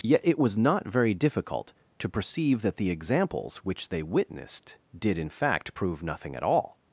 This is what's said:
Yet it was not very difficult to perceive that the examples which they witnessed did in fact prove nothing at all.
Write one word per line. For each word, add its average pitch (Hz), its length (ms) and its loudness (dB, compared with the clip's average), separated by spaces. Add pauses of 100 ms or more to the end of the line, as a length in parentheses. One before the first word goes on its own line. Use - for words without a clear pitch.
Yet 127 200 4
it 170 160 4
was 110 180 4
not 143 300 2
very 113 260 2
difficult 90 600 -2 (260)
to 101 100 -2
perceive 131 540 0
that 101 140 0
the 98 120 0
examples 87 680 -2
which - 320 -6
they 85 120 -2
witnessed 78 760 -4 (200)
did 98 200 0
in 80 120 -4
fact - 460 -2
prove 85 300 -4
nothing 76 320 -6
at 62 80 -8
all. 135 360 0 (140)